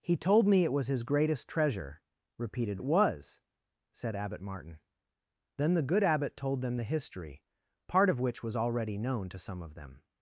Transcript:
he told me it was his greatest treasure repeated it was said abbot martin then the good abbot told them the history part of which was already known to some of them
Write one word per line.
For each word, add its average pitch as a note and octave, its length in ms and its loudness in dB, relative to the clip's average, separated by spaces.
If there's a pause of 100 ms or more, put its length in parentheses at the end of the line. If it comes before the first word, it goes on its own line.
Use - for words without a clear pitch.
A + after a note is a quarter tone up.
he F3 140 2
told G3+ 300 4
me F#3+ 160 6
it C#3 100 2
was C#3 140 0
his B2+ 160 0
greatest D3 440 2
treasure G2+ 540 -2 (340)
repeated G#2+ 460 -2
it F#2+ 80 -8
was C#3 560 0 (520)
said A2+ 220 -4
abbot G2+ 280 -4
martin F2 360 -8 (800)
then D#3 180 2
the E3+ 80 2
good F3 220 2
abbot D3+ 320 2
told C3+ 260 -2
them B2 160 -2
the A#2+ 80 -2
history F#2 600 -6 (440)
part F#3+ 220 4
of B2+ 100 0
which B2 240 -2
was A2+ 140 -2
already A2+ 400 0
known A2 320 -2
to F#2+ 80 -8
some F2+ 240 -6
of D#2 120 -10
them C#2+ 300 -14 (180)